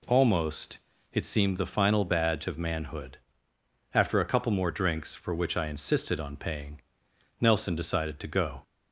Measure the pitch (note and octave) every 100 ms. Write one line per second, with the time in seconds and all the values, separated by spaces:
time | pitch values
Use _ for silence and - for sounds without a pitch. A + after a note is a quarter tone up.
0 | - B2+ C3 F2+ D#2+ - - - _ _
1 | _ A#2+ - A2 G2 F#2 F2+ - G2+ G#2+
2 | F2+ F2 E2 D#2+ F#2 D#2+ E2 D#2+ D2+ D#2
3 | C2+ - _ _ _ _ _ _ _ -
4 | G2+ G#2 F2 B2 B2 G2+ F2+ E2 F#2 D#2+
5 | - - - E2+ E2+ - D2+ D2 - D3
6 | - D#2 D2 C#2+ F2 D2+ D2 D2 _ _
7 | _ _ _ _ A#2 G#2+ - E2 E2 F2
8 | D#2 D2 - G2 D#2+ C#2 - _ _